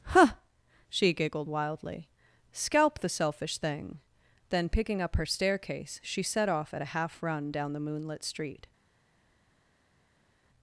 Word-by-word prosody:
"Huh," 360 Hz, -5 st, +9 dB, 0.6 s
she 195 Hz, -5 st, +5 dB
giggled 155 Hz, -1 st, -2 dB
wildly. 150 Hz, 0 st, -4 dB, 0.4 s
"Scalp 300 Hz, -1 st, +4 dB
the 180 Hz, -, -1 dB
selfish 155 Hz, -2 st, -1 dB
thing!" 155 Hz, 0 st, -5 dB, 0.5 s
Then 175 Hz, -2 st, +2 dB
picking 210 Hz, +1 st, 0 dB
up 170 Hz, -, -1 dB
her 160 Hz, -, -1 dB
staircase 195 Hz, +5 st, -1 dB
she 195 Hz, -, -2 dB
set 210 Hz, +3 st, +2 dB
off 155 Hz, -4 st, -1 dB
at 155 Hz, -, -5 dB
a -, -, -6 dB
half 165 Hz, +1 st, -4 dB
run 155 Hz, -3 st, -2 dB
down 145 Hz, -1 st, -3 dB
the 150 Hz, -, -5 dB
moonlit 150 Hz, 0 st, -6 dB
street. 150 Hz, -3 st, -6 dB
160 Hz, 135 wpm, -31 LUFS, 150-190 Hz, 0.6 s, Huh